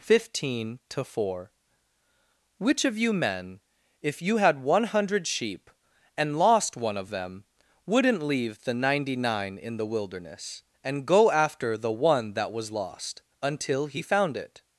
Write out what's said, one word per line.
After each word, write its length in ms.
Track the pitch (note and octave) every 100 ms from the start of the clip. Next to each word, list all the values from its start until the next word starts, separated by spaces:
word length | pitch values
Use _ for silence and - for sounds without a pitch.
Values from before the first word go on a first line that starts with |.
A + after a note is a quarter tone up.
Fifteen 760 | - A3 - - C#3+ A#2+ A2 A#2+ _
to 140 | -
four 480 | C3 - G2 F#2 F2+ _ _ _ _ _ _ _ _ _ _ _
"Which 280 | G#3+ D#4
of 120 | C#4 G#3+
you 160 | A#3
men, 460 | G3+ A#2+ F#2 F#2 F#2 _ _ _ _
if 180 | D3 -
you 180 | F3 A3
had 260 | F#3+ C#3+
one 220 | C3 F#3
hundred 420 | A3+ G#3+ G3+ G#3 E3
sheep, 420 | - A2+ F2+ _ _ _ _ _ -
and 220 | D3+ D3
lost 360 | G3 A3+ -
one 220 | - A2+ G2+
of 140 | G2
them, 340 | G2+ F2+ F#2+ _ _ _ _ -
wouldn't 360 | A#3+ B3+ G#3
leave 420 | D3 C3+ A#2 G#2+
the 100 | -
ninety 440 | A#2+ C3 C#3+ C3+ B2+
nine 400 | B2 G#2+ G2 F#2+
in 180 | A2+ A2+
the 80 |
wilderness, 800 | G#2+ A2 G2 F#2 E2+ E2 - - _ _
and 220 | C3+ C#3+
go 260 | C3+ F#3+ A3+
after 460 | D3+ D3+ - A#2+ A2
the 160 | A2+
one 400 | A2 D#3 C#3 A2
that 220 | G#2 G2
was 180 | A2 A2
lost, 500 | G#2+ F#2 - - - _ _
until 460 | C#3 D3 - C3+ D3
he 140 | C#3+
found 360 | - G3 F#3 A2
it? 240 | E2 - _